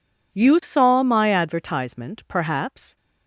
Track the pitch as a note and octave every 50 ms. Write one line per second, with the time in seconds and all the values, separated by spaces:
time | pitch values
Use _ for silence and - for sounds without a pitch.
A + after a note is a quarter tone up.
0 | _ _ _ _ _ _ _ F#3+ A3 C4 D4+ E4+ - - - D4 C4 B3 B3+ B3+
1 | C4 B3+ A#3 G#3+ G#3+ G#3+ G3+ F3+ E3+ D#3 - E3+ - - E3 C#3 B2+ B2 - -
2 | A#2 C3 A3 - _ _ - F#3 D#3+ D#3 D3+ C3+ D#3 C4 _ - - - _ _
3 | _ _ _ _ _